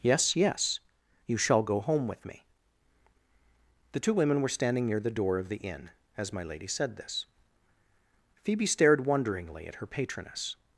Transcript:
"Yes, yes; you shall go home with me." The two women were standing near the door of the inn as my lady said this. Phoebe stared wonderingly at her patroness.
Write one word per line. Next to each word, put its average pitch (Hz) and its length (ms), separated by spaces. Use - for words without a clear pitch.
"Yes, 127 340
yes; - 440
you 120 120
shall 110 260
go 104 160
home 143 280
with - 180
me." 90 200
The 143 80
two 220 140
women 147 280
were 135 80
standing 123 380
near 110 120
the 113 120
door 95 280
of 92 100
the 104 80
inn 78 340
as 98 160
my 92 100
lady 82 240
said 117 300
this. - 280
Phoebe 214 220
stared 151 400
wonderingly 92 640
at 82 80
her 104 120
patroness. - 680